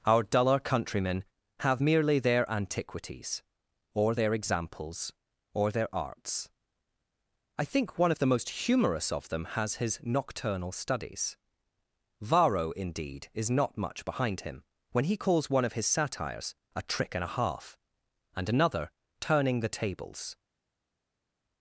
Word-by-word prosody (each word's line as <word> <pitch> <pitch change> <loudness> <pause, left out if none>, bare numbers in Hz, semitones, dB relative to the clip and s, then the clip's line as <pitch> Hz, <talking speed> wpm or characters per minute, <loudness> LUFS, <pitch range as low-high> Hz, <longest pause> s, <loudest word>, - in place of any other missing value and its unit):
Our 115 +1 +6
duller 130 +5 +5
countrymen 100 -8 -1 0.3
have 130 -1 +2
merely 150 -1 +5
their 120 -1 +4
Antiquities, 95 - -5 0.5
or 110 +2 +3
their 110 -2 +2
Examples, 85 -6 -3 0.4
or 105 0 +2
their 110 0 0
Arts. - - -4 1.1
I 150 - 0
think 270 - 0
one 175 0 +5
of 160 - +1
the 140 - +3
most 125 -2 +1
humorous 245 0 +3
of - - -4
them 80 0 -3
has 110 -2 -1
his 115 -3 -1
Nocturnal 105 -8 -2
Studies. - - -3 0.8
Varro, 105 - +4
indeed, 80 -7 -7
is 110 +1 -1
not 135 +3 +2
much - - -5
behind - - -2
him, - - -10 0.3
when 125 +1 +2
he 210 +6 +1
calls 170 -7 +2
one 130 -2 +4
of 115 - -2
his 110 -3 0
satires 125 - 0 0.2
A - - -4
Trick - - -2
and - - -1
a - - -5
Half, - - -2 0.6
and 95 +1 -4
another, 155 +9 +3 0.3
Turning 135 -6 +3
the 110 - 0
Tables. 105 -5 -5
115 Hz, 140 wpm, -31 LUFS, 100-140 Hz, 1.1 s, Our